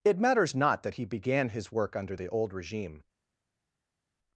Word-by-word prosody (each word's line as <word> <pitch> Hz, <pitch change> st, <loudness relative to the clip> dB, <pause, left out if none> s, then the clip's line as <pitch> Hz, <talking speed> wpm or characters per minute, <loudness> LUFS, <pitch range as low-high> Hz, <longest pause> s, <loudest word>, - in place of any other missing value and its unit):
It 205 Hz, -2 st, +6 dB
matters 230 Hz, -, +4 dB
not 145 Hz, +2 st, +4 dB
that -, -, -5 dB
he 125 Hz, -, -6 dB
began 130 Hz, +4 st, 0 dB
his 110 Hz, -3 st, -8 dB
work 110 Hz, -3 st, -1 dB
under 95 Hz, -1 st, -5 dB
the 90 Hz, -1 st, -7 dB
old 110 Hz, -2 st, -1 dB
regime. 90 Hz, -3 st, -8 dB
110 Hz, 165 wpm, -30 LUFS, 95-135 Hz, -, It